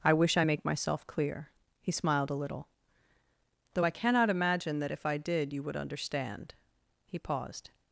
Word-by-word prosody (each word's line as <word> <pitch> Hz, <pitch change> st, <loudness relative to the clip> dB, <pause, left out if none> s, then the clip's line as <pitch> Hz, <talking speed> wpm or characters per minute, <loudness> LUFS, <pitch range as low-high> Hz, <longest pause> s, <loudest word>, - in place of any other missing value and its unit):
I 155 Hz, -, +8 dB
wish 165 Hz, +2 st, +5 dB
I 170 Hz, -, +7 dB
make 155 Hz, -2 st, +2 dB
myself 150 Hz, -, -1 dB
clear." 150 Hz, 0 st, -3 dB, 0.3 s
He 180 Hz, -, -2 dB
smiled 145 Hz, -4 st, +1 dB
a 140 Hz, -, -1 dB
little. 140 Hz, 0 st, -6 dB, 1.1 s
"Though 175 Hz, -1 st, +3 dB
I 170 Hz, -, +5 dB
cannot 235 Hz, +5 st, +4 dB
imagine 180 Hz, -5 st, +1 dB
that 145 Hz, -1 st, -2 dB
if -, -, -7 dB
I 150 Hz, -1 st, +1 dB
did 150 Hz, -2 st, -1 dB
you 140 Hz, 0 st, -4 dB
would 150 Hz, -, -5 dB
understand." 70 Hz, -1 st, -5 dB, 0.5 s
He -, -, -7 dB
paused. -, -, -6 dB
155 Hz, 175 wpm, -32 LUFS, 145-175 Hz, 1.1 s, I